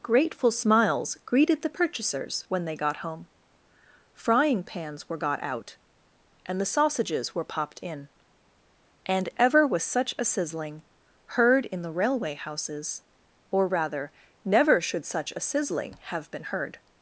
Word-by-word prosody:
Grateful 245 0 +3
smiles 225 -1 +3
greeted 300 +5 +4
the 315 - -1
purchasers 265 - -2
when 185 -2 -1
they 160 -1 -5
got 150 0 -1
home. 165 +1 -9 0.9
Frying 240 -3 +3
pans 155 -5 -10
were 165 - -4
got 145 -2 -2
out - - -6 0.7
and 185 +1 -4
the 195 - 0
sausages 230 - +1
were 165 - -2
popped 150 -2 -5
in, 145 -5 -9 1.0
and 190 -1 0
ever 300 +5 +7
was 170 -11 0
such 255 +1 0
a 245 - -1
sizzling 160 -6 -2 0.5
heard 250 +2 +5
in 185 -2 -7
the 170 - -6
railway 185 - 0
houses 150 0 -6 0.5
or 195 0 +3
rather 155 -5 -2 0.3
never 225 +10 +6
should - - -3
such - - -4
a - - -8
sizzling 290 0 -2
have - - -7
been - - -10
heard. - - -5
185 Hz, 145 wpm, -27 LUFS, 155-245 Hz, 1.0 s, ever